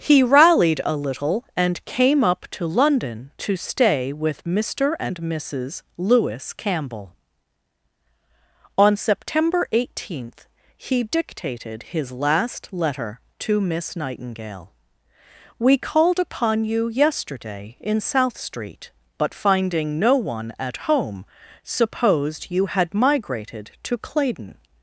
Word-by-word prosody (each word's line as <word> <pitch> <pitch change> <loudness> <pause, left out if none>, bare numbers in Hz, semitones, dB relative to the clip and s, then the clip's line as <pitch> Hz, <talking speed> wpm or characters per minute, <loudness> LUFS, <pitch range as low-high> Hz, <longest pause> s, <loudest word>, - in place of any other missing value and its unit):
He 285 -3 +7
rallied 280 - +7
a 155 - -1
little 145 - -2
and 180 -1 0
came 265 +3 +3
up 180 -3 +1
to 175 - -4
London 165 - +1
to 200 - -2
stay 170 - +1
with 155 +2 -4
Mister 235 - 0
and 180 -2 -5
Missus 150 -4 -5
Lewis 185 - +1
Campbell. 130 - -5 1.7
On 205 +1 +7
September 315 - 0
eighteenth 180 - -4 0.3
he 250 -2 -1
dictated 125 - -5
his 150 -7 -5
last 155 - -1
letter 135 - -3 0.2
to 210 -1 +1
Miss 170 -3 -3
Nightingale: 115 - -8 0.9
"We 260 +4 +6
called 340 +7 +2
upon 220 -10 0
you 225 +1 0
yesterday 130 - -2
in 215 +1 0
South 255 +3 +1
Street, - - -9 0.2
but - - -1
finding 180 -6 +1
no 235 +8 +5
one 115 - -4
at 130 -2 -6
home 225 - 0 0.4
supposed 185 - 0
you 190 +2 +1
had 180 -2 -1
migrated 130 - 0
to 245 - -2
Claydon. 240 - -3
180 Hz, 115 wpm, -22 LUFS, -, 1.7 s, He